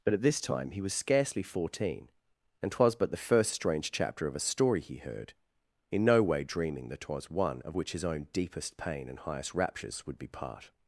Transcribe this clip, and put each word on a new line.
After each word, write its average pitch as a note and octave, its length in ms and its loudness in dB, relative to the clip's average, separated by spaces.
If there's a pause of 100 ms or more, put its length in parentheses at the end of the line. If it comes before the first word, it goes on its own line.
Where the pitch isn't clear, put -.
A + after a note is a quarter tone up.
But G#2+ 100 4
at G2+ 80 2
this D3 200 4
time C2+ 300 -2
he F#2+ 100 -6
was F#2+ 120 -4
scarcely C3+ 500 0
fourteen, E2 640 -4 (520)
and G2+ 100 -2
'twas A#2+ 240 6
but - 160 2
the F2 60 -4
first A2+ 340 4
strange D#2 400 0
chapter - 360 -2
of C2+ 80 -4
a D2 40 -4
story B2 420 2
he C2 160 -12
heard, A1 360 -10 (580)
in G#2 140 2
no A#2 180 8
way D2+ 200 2
dreaming C#2+ 460 -4
that C#2 120 -8
'twas C#2+ 280 -6
one D#2+ 320 0
of D#2+ 160 -6
which E2+ 160 -2
his F2 140 -4
own D2+ 260 -2
deepest - 460 -4
pain C#2 320 -6
and C2+ 100 -12
highest C#2+ 340 -6
raptures - 520 -4
would C#2+ 140 -8
be - 80 -10
part. - 440 -10 (160)